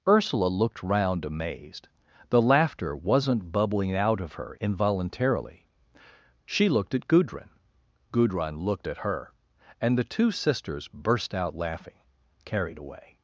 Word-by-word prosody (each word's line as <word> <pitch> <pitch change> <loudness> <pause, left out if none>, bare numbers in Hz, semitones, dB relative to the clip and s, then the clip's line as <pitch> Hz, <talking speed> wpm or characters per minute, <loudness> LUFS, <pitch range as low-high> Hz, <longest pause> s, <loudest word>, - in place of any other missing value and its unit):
Ursula 195 - +5
looked 105 +5 -1
round 95 -3 0
amazed, 80 +2 -8 0.4
the 120 - +6
laughter 140 +7 +3
wasn't 130 -10 +1
bubbling 100 -1 0
out 105 +1 +2
of 85 -5 -9
her - - -11
involuntarily. 105 +4 -1 0.8
She 205 0 +3
looked 100 - 0
at 130 - -3
Gudrun. 170 +2 +3 0.6
Gudrun 90 -10 +1
looked 95 +3 -3
at - - -5
her, - - -5 0.5
and 125 +2 +3
the 125 - +2
two 225 - +1
sisters 115 - -2
burst 115 -3 -1
out 90 -3 -3
laughing, 85 -1 -7 0.5
carried - - -3
away. 70 -2 -16
105 Hz, 130 wpm, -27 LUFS, 90-125 Hz, 0.8 s, the